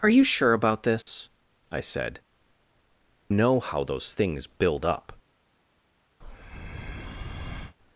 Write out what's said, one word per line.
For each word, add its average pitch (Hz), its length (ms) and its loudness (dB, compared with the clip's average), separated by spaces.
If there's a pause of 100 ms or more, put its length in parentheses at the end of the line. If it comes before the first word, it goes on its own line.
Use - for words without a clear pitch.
"Are 208 60 4
you 254 140 8
sure 131 300 4
about 110 280 2
this?" - 480 -2 (420)
I 76 80 -4
said. 62 420 -6 (1080)
"Know 117 300 4
how 73 240 -2
those 67 280 -4
things 80 360 -2
build 80 360 0
up." - 280 -2 (2750)